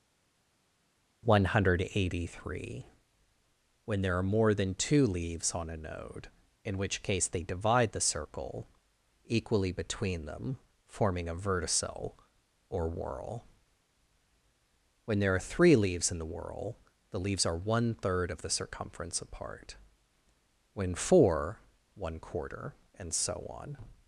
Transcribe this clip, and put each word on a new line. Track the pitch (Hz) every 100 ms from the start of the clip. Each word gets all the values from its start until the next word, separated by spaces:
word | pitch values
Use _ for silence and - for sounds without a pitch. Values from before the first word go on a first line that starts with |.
| _ _ _ _ _ _ _ _ _ _ _ _
One | 117 104 95
hundred | 117 95 87 92
eighty | 107 90 90 85 -
three, | - - - 120 - _ _ _ _ _ _ _ _ _ -
when | 98
there | 95 90
are | 95
more | 110 110
than | 101 95
two | 92 - 147 123
leaves | 90 85 82 -
on | 90 82
a | 82
node, | 80 - - - - _ _ _ 110
in | 95
which | 98 -
case | - 95 -
they | 92
divide | 82 90 107 123 110
the | 95
circle | - 82 71 - 65 117 - _ _ _ _ _
equally | - 113 - 110 95
between | 87 87 - 98 87 76
them, | 80 123 127 _ _ _
forming | - 107 90 85
a |
Verticel | 85 98 90 80 - - - - - _ _ _ _ _
or | 90 82
whorl. | 87 78 - - 120 - - _ _ _ _ _ _ _ _ _ _ _ _ _ _ -
When | 104
there | 98
are | 92
three | - - 175 131
leaves | 101 87 -
in | 87
the | 80
whorl, | 87 82 80 101 - _ _ _
the | 101
leaves | 98 95 98
are | 85
one | 98 113 117
third | 110 98 92 87
of | 82
the | -
circumference | - - - 92 - 87 -
apart; | - - 53 52 - - - _ _ _ _ _ _ _ _
when | - 92
four, | 87 - 185 110 76 78 117 - _ _
one | - 87 82
quarter, | - 85 69 - 143 - _ -
and | 87
so | - - - -
on. | - - 147 - -